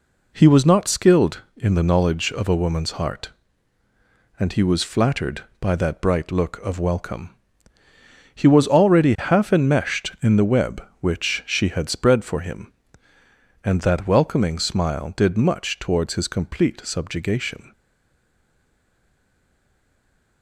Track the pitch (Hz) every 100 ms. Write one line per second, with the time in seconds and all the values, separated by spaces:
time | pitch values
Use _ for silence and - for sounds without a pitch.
0 | _ _ _ - 156 143 143 190 - -
1 | 185 180 92 - _ - 107 90 85 90
2 | 90 82 - - 92 85 87 82 80 -
3 | 82 - - _ _ _ _ _ _ _
4 | _ _ _ _ 92 110 92 87 - -
5 | 120 143 71 67 - _ 98 87 85 76
6 | 95 87 - 90 82 - 104 87 87 87
7 | - 58 87 _ _ _ _ _ _ _
8 | _ - _ - 143 147 143 151 202 175
9 | 156 107 - 185 208 180 139 139 - -
10 | - - 113 104 104 123 64 58 - _
11 | 90 82 - - - - 92 - 78 -
12 | 123 123 - 82 90 - - _ _ _
13 | _ _ _ _ _ _ 101 92 92 87
14 | 95 104 156 151 92 82 - 92 85 73
15 | 78 - 98 101 156 - - - - 85
16 | 85 - 85 - 85 - 117 - - -
17 | 82 85 92 117 - - - _ _ _
18 | _ _ _ _ _ _ _ _ _ _
19 | _ _ _ _ _ _ _ _ _ _
20 | _ _ _ _